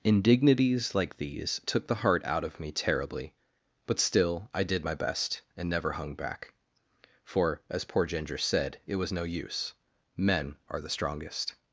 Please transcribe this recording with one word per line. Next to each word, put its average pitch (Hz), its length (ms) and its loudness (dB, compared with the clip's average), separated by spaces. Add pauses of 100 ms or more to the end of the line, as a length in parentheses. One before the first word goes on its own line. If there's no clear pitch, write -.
Indignities 123 920 6
like 92 220 0
these 73 500 -6
took - 200 -2
the 117 140 -2
heart 92 240 4
out 80 180 0
of 80 160 -8
me 78 120 -8
terribly, 69 640 -2 (520)
but 117 140 -2
still 87 520 2
I 98 120 -2
did 90 200 -2
my 80 140 -4
best - 460 -4 (160)
and 87 120 -4
never 80 240 -2
hung 76 220 -6
back; - 380 -8 (720)
for, 82 440 0
as - 140 -2
poor 92 220 2
Ginger 76 320 -4
said, 71 400 0 (100)
it - 80 -2
was 92 160 -2
no 87 140 -2
use; - 480 -6 (440)
men 85 380 2 (140)
are 78 100 -4
the 73 100 -8
strongest. - 680 -6 (180)